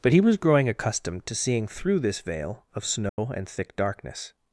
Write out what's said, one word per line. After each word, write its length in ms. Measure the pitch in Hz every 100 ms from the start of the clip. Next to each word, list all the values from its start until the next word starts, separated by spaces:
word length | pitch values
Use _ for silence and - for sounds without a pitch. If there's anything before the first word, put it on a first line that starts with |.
But 120 | 127
he 100 | 165
was 160 | 220 214
growing 320 | 165 147 127
accustomed 580 | 107 110 - - 90 -
to 80 |
seeing 320 | 113 - 120 107
through 320 | - 180 196
this 220 | 113 -
veil 440 | - 80 76 117 _
of 120 | -
snow 480 | - - 101 - 113
and 140 | 92 95
thick 260 | - 92
darkness. 580 | - 98 98 - - - _ _